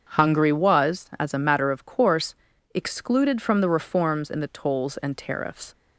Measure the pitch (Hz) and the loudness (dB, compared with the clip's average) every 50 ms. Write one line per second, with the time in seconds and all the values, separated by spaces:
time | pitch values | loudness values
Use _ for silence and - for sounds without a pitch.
0 | _ - - - 156 156 156 156 156 151 147 151 175 196 180 151 139 147 180 - | _ -2 2 2 4 4 4 4 4 2 2 2 4 4 4 4 2 0 -2 -6
1 | - _ - - 147 147 - 135 143 151 147 139 135 139 139 - _ - - - | -12 _ -6 -6 -6 -4 -2 -2 0 0 0 2 0 -2 -2 -4 _ -8 0 2
2 | 254 202 160 160 - - - _ _ _ _ _ _ _ _ - - - - - | 2 4 4 2 -2 -6 -12 _ _ _ _ _ _ _ _ -6 -6 -6 -12 -10
3 | - - 240 262 285 285 269 226 - - 214 202 196 180 170 160 - - - 180 | -4 0 2 2 2 2 0 -2 0 0 2 2 2 2 2 0 -2 -2 -2 0
4 | 170 160 151 151 151 - - 156 147 - - - - 147 135 131 127 139 - - | 0 2 0 -2 -4 -6 -4 -6 -6 -6 -8 -6 -4 -2 -2 -2 -2 -4 -6 -6
5 | - 143 135 - - - - - - - - - - - - _ _ _ _ | -6 -6 -6 -6 -8 -8 -6 -6 -6 -10 -10 -14 -18 -20 -20 _ _ _ _